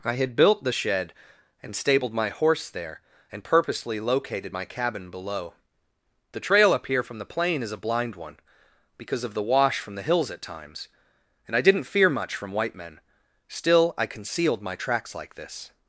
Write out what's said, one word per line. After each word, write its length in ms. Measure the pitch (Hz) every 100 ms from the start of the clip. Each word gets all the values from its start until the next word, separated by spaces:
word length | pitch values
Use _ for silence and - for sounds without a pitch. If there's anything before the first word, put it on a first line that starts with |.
"I 120 | 113
had 200 | 123 131
built 280 | 120 175 208
the 100 | 135
shed 420 | - 107 98 87 - - _ _ _
and 140 | -
stabled 380 | 104 - 135 123
my 160 | 110 107
horse 400 | - 156 156 -
there, 320 | 92 82 80 _ _ _
and 120 | 104
purposely 560 | - 165 160 131 117 110
located 540 | 113 135 - 104 95
my 140 | 104
cabin 440 | 110 - 123 107 90
below. 460 | 92 98 101 85 _ _ _ _ _ _ _ _
The 100 | -
trail 300 | - 202 208
up 140 | 135 -
here 180 | 131
from 140 | 120 110
the 120 | 101
plain 320 | - 175 156
is 80 | 113
a 140 | 101
blind 320 | 110 117 120 95
one, 220 | 78 78 _ _ _ _ _ -
because 260 | 120 127
of 120 | 117
the 140 | 107 104
wash 300 | 131 139 -
from 160 | -
the 80 | 98
hills 300 | 107 175 120
at 100 | 87
times, 460 | - 82 76 76 - _ _ _ _ _ -
and 80 |
I 60 | 113
didn't 240 | 151 190
fear 240 | 131 202 190
much 260 | 127 92
from 160 | - 98
white 240 | 101 113
men, 240 | 95 85 78 _ _ _ _ _
still 480 | - 170 170 170 -
I 100 | 113
concealed 560 | 113 101 - 165 110
my 120 | 101
tracks 400 | 92 - 117 -
like 220 | 82 76 -
this. 340 | 76 - - _